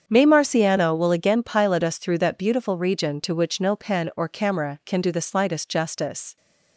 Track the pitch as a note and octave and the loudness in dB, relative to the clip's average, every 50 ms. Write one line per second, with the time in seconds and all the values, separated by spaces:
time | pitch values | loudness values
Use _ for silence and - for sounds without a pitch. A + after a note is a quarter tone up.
0 | _ _ G#3+ A#3+ C#4+ D4+ D4+ D4 C#4+ - - A#3 G#3 G3 F#3+ F#3+ F3 D#3+ D#3+ D#3+ | _ _ 4 6 6 8 6 6 4 4 2 2 4 4 4 4 2 2 2 2
1 | F3 F3 F3 E3+ - G3 G#3+ A#3+ A3+ - - G#3+ G#3 G3+ F#3 E3 E3+ E3 E3+ - | 2 2 0 2 2 2 0 0 -2 -2 0 2 2 2 2 2 0 -2 -4 -4
2 | - F#3 F3 E3 F3 E3+ E3+ - F#3 G#3+ A#3 B3+ - - F#3+ E3 F3+ F#3 G3 - | -4 -2 0 0 0 -2 -2 -2 -2 -2 -2 -2 -2 -4 -4 -2 -2 -2 -2 -2
3 | - D3 C#3+ D3 - - E3 E3 E3+ D#3+ - - F#3 F#3+ G#3 - - - G3+ F3 | -2 -4 -4 -6 -6 -4 -2 -2 -2 -2 -2 -2 -2 -2 -2 -2 -4 -4 -2 -2
4 | E3 D#3+ - - E3 D#3+ - - G#3+ G3+ F#3+ E3+ D3 C#3+ C#3+ - _ - - F#3 | -2 -4 -4 -6 -6 -6 -4 -4 -2 -2 -2 -2 -4 -4 -6 -10 _ -4 -2 0
5 | F3+ F3+ D#3+ E3+ D#3 - - F#3+ G3 F#3 D#3+ D3+ - _ - E3 D#3+ E3 - - | 0 0 -2 -2 -6 -2 -2 -2 -2 0 -2 -6 -8 _ -4 -4 -4 -4 -6 -6
6 | D#3 C#3 - - - - - _ _ _ _ _ _ _ _ | -6 -6 -6 -10 -14 -16 -20 _ _ _ _ _ _ _ _